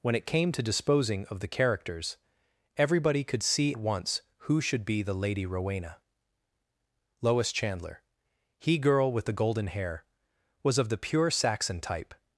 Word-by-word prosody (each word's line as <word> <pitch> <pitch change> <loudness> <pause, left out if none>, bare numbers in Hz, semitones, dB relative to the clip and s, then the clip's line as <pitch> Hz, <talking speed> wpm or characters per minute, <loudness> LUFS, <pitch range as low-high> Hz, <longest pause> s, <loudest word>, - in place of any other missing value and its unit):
When 120 -1 +1
it 115 - -2
came 165 +2 +2
to 135 - -2
disposing 110 -1 +2
of 100 -3 -9
the 105 - -5
characters, 100 -11 -1 0.6
everybody 150 -1 +3
could 125 -5 -3
see 145 +7 +3
once 110 -5 -1 0.2
who 155 +1 +2
should 130 -8 -1
be 105 0 -1
the 100 0 -3
Lady 100 0 -2
Rowena. 90 -2 -5 1.2
Lois 120 -1 +3
Chandler, 95 -6 -4 0.6
he 165 +1 +2
girl 135 -2 +4
with 115 -3 -3
the 110 - -2
golden 110 0 0
hair, 90 -4 -6 0.6
was 140 -2 +3
of 130 -5 +2
the 110 - -1
pure 160 - +2
Saxon 105 - +1
type. - - -6
110 Hz, 155 wpm, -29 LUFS, 100-140 Hz, 1.2 s, girl